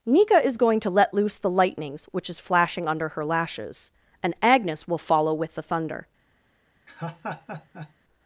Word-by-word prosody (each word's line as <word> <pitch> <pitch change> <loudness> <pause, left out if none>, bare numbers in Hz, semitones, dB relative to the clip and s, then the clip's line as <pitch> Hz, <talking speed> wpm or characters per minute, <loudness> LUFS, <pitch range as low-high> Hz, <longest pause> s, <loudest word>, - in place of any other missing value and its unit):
"Nika 350 - +6
is 255 - 0
going 225 -2 +4
to 210 - -2
let 200 0 +4
loose 205 +1 0
the 200 - -2
lightnings 160 -5 -1
which 185 -1 -5
is 175 - -8
flashing 175 -1 +1
under 160 0 -2
her 155 +1 -7
lashes, 165 +1 -4 0.3
and 175 -2 -1
Agnes 215 -11 +3
will 170 -1 -2
follow 155 0 +1
with 160 +1 -5
the 160 - -7
thunder. 160 -1 -6
175 Hz, 155 wpm, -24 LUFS, 160-205 Hz, 0.3 s, Nika